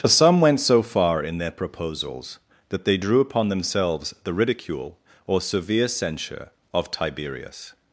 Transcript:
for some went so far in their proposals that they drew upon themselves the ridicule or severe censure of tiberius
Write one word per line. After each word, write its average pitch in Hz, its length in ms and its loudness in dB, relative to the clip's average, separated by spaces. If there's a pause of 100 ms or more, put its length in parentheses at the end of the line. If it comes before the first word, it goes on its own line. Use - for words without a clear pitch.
for 143 60 2
some 170 340 6
went 147 220 6
so 120 200 4
far 87 400 0
in 82 180 -6
their 85 120 -4
proposals 76 880 -8 (300)
that 98 160 -4
they 98 120 4
drew 101 220 2
upon 120 300 0
themselves 90 720 -2
the 92 100 -6
ridicule 85 640 -4 (300)
or 95 140 2
severe 104 480 -2
censure - 640 -8 (220)
of 85 160 -2
tiberius 71 840 -8 (200)